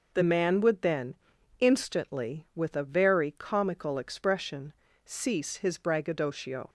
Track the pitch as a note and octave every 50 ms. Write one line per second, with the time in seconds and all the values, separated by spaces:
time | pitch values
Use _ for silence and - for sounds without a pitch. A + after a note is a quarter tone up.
0 | _ _ _ F3+ F3 E3+ E3+ E3+ E3+ F3 F#3 G3+ G#3 A#3 A3 F#3 - F3 D#3 C#3
1 | B2 B2+ - _ _ _ _ _ _ _ - _ B3+ B3+ C4 - - - - F3+
2 | - _ - C3+ A#2+ A2+ C#3+ D#3+ - _ _ E3+ E3 D#3 - D3+ C#3+ C3+ C#3+ F3+
3 | F#3+ F#3+ G3 F3 D3+ D3 - _ - - G#3+ G3+ G3+ F#3+ F3 - - D3+ C#3 C3+
4 | B2 - - - - F#3+ F#3+ F3+ - - D3+ C#3 C3+ D3+ - _ _ _ _ _
5 | _ - - - - C4 A3+ D#3+ C#3+ - - - - F#3 E3 - - E3+ D#3+ D#3
6 | D3 - D#3+ D#3 D#3 D3 C#3 - - C3 C3 B2+ - -